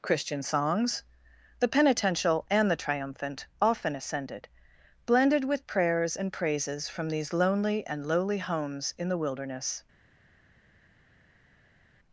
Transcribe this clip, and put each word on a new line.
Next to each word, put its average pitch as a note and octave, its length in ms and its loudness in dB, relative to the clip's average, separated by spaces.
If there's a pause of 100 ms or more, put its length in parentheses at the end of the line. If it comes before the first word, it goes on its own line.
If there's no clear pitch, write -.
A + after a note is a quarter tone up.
Christian C#3+ 380 -2
songs, D#3+ 640 0 (560)
the A#3+ 80 4
penitential G3+ 840 4
and G#3 220 4
the E3 40 4
triumphant, C#3 720 -4 (160)
often G#3 340 2
ascended, C3+ 520 -6 (580)
blended C4+ 380 4
with C#4 240 -2
prayers E3+ 480 2
and F#3+ 200 -4
praises D3 560 -2
from D#3+ 220 -4
these D#3 220 -4
lonely G3+ 520 0
and D3 220 -6
lowly F#3 320 0
homes D3 580 -6
in F3 120 -4
the F3+ 100 -2
wilderness. C3+ 640 -6 (2250)